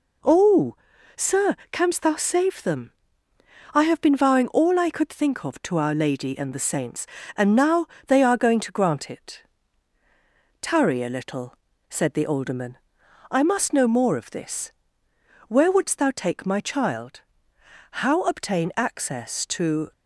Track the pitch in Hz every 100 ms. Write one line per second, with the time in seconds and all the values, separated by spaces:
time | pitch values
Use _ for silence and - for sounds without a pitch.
0 | _ _ 269 339 415 370 131 - _ _
1 | - - - 381 403 - - - 349 -
2 | 311 311 - 349 370 - 196 139 117 _
3 | _ _ _ _ _ - - 294 320 330
4 | 311 277 277 262 247 - 330 359 349 -
5 | 311 - 294 254 143 - - 170 151 151
6 | 151 135 135 135 139 135 - 143 120 -
7 | - - - - 202 220 294 339 330 -
8 | - 269 254 240 233 226 - - 185 143
9 | - 120 - - _ _ _ _ _ _
10 | _ _ _ _ _ _ - 330 220 127
11 | 120 127 - 131 123 _ _ _ _ -
12 | 156 151 151 139 131 127 123 131 _ _
13 | _ _ - 254 311 392 - 285 247 233
14 | 247 135 - - - - - _ _ _
15 | _ _ _ _ _ 240 339 381 359 -
16 | 269 - 185 - 190 202 - 285 226 113
17 | 120 - _ _ _ _ _ - _ -
18 | 240 214 - - - 185 170 - 240 -
19 | - 131 113 - - - 165 156 151 _